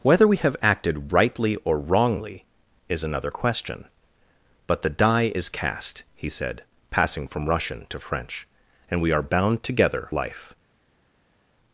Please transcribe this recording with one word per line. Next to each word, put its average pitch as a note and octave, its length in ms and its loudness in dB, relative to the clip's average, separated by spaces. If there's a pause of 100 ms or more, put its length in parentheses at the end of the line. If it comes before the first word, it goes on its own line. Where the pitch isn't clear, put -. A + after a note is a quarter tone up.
Whether F3+ 240 6
we G#3 100 4
have C#3 260 0
acted D2+ 480 0
rightly G#2+ 520 2
or D#2+ 140 2
wrongly G2+ 680 0 (440)
is E2 140 0
another C#2+ 260 -2
question, - 560 -4 (800)
but - 160 0
the D#2+ 80 0
die A2 440 2
is F2+ 160 -2
cast," - 540 -6 (120)
he - 140 -6
said, B1 320 -6 (280)
passing E2 380 0
from D#2 220 -4
Russian D#2+ 400 -2
to E2 100 -8
French, - 480 -8 (420)
"and F2 120 0
we E2 100 4
are D2+ 120 2
bound G2 380 2
together F2 500 0
life. - 440 -6 (1200)